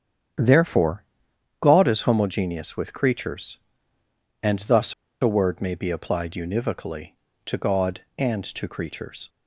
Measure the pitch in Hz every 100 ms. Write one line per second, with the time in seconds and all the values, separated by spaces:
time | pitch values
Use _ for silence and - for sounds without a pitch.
0 | _ _ _ - 117 147 170 104 80 101
1 | _ _ _ _ _ _ 151 165 165 110
2 | - 110 101 104 90 82 80 - 82 -
3 | 131 123 - 73 - - _ _ _ _
4 | _ _ _ _ 107 101 - 117 - -
5 | _ _ 120 104 92 87 95 90 92 85
6 | - 87 85 87 85 104 123 - 82 78
7 | - _ _ _ - - 110 98 92 92
8 | _ - 131 107 95 - 90 - 82 -
9 | 82 - - _